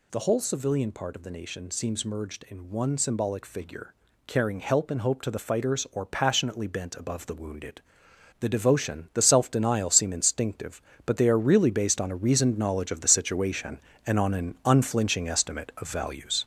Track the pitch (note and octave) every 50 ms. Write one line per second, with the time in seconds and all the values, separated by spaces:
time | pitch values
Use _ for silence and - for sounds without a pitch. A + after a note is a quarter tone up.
0 | _ _ - A2+ - F#3+ G#3+ B3+ A#3+ - - C#3 B2+ C#3 C#3+ C#3 B2+ G#2+ G2+ -
1 | F2+ F2 E2+ F2+ F2 F#2 F2 E2+ E2 - - F#2 F2+ F2+ - - - A2+ G#2+ G#2
2 | - A2 G#2 G#2+ G#2+ G2+ - - - - G2+ F#2 F2 F2+ G2+ A2+ B2 C3+ C#3+ C#3
3 | - C#3 A#2 G#2+ G#2+ G2+ G2+ F#2+ - - - G2 E2 E2 - - - - _ _
4 | _ _ _ _ _ - - C3 A#2 G#2+ G2 F#2 - - C3+ C#3+ D#3 - D3 B2+
5 | G#2 B2+ C3 C3 - B2+ A2 G#2+ - - A2+ A#2 A#2+ C3 C3+ B2+ - - - G2+
6 | F#2+ - - - C3+ C3+ B2+ - D3+ B2 A2+ A#2 A2 F#2+ F2+ G2 F2+ F2 - E2+
7 | F2 F2 E2+ E2+ - - D#2+ D#2+ D#2+ D2+ D2+ D2+ C#2+ C#2 - - _ _ _ _
8 | _ - - _ - - _ _ - A2+ A2+ A2+ G2 B2+ C#3+ C#3+ - - D2+ D#2
9 | E2 - _ A#2 A2 - C#3+ B2+ B2 - - F#2 F2+ A2+ A#2+ A2 F#2+ F2 - -
10 | G#2+ G2 F2+ E2+ - - - - A#2 A2 - - - - - - _ _ - -
11 | - - A#2 - B2 A#2+ A#2 A2+ A2 C3 F#3 G#3+ F#3 C3 F#2+ A2 G#2 G2+ - -
12 | G2 F#2 F#2 F2 G2+ A#2 C3+ C3 C3+ B2+ A2+ G#2 G#2+ G2+ F#2+ F#2+ F2+ - E2 D#2+
13 | E2 - B2 F#2+ F2 - F#2 F2+ G2 F#2+ F#2 - - - - - _ - - _
14 | _ - G#2+ G#2 G2 G2 G2 F#2 F2 F2 - - _ B2+ C3 C3+ A#2+ - - A#2
15 | A2 G#2+ - F#2+ F2 E2 D#2+ - - - D#2 D#2 D2 - _ - - - - E2
16 | D2 D2 C#2 C#2 C2+ - - - -